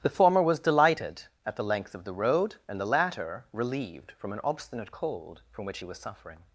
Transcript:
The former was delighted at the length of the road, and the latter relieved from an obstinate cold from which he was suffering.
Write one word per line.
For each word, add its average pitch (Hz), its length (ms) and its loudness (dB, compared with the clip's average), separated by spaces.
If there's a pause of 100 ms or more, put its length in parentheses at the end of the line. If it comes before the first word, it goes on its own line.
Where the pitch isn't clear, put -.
The 151 60 4
former 185 320 6
was 160 180 4
delighted 151 600 4 (240)
at - 120 -6
the 113 60 -4
length 104 300 -2
of 92 120 -14
the 98 80 -8
road, 139 420 2 (120)
and 98 140 -6
the 101 60 -2
latter 120 640 0
relieved 117 640 -6
from 101 160 -8
an 107 100 -8
obstinate 127 500 -6
cold 87 500 -8 (100)
from 104 140 -10
which 98 140 -6
he 92 100 -10
was 90 120 -10
suffering. 82 420 -14 (140)